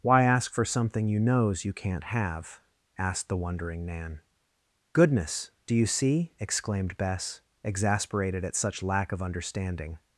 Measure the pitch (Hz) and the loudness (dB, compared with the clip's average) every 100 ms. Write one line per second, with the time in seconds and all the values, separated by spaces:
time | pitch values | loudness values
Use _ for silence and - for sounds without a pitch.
0 | 120 127 127 127 - - 113 123 113 113 | 6 6 8 4 2 -2 0 2 0 0
1 | 107 104 113 127 107 92 101 - 98 90 | 2 4 4 4 4 2 -4 -4 -4 -4
2 | - 117 95 80 - - _ _ _ - | -4 -4 -2 -4 -10 -18 _ _ _ -4
3 | 92 90 - 95 87 87 85 85 87 82 | -2 -2 -4 -4 -2 -4 -6 -6 -6 -8
4 | 82 78 _ _ _ _ _ _ _ - | -8 -10 _ _ _ _ _ _ _ 4
5 | 165 127 78 - - _ - 117 110 - | 6 4 0 -8 -10 _ 0 2 2 2
6 | 135 151 170 _ 113 - - 101 92 - | 2 2 -2 _ -6 -4 -2 -2 -2 -2
7 | 95 92 - - _ _ 113 95 104 101 | -2 -2 -6 -12 _ _ -6 0 2 0
8 | - 104 95 92 87 - 104 - 95 98 | 0 -2 -2 -2 -4 -2 -4 -2 -2 0
9 | 95 90 92 87 - 101 92 87 78 80 | -2 -4 -4 -6 -6 -6 -4 -6 -8 -12
10 | _ | _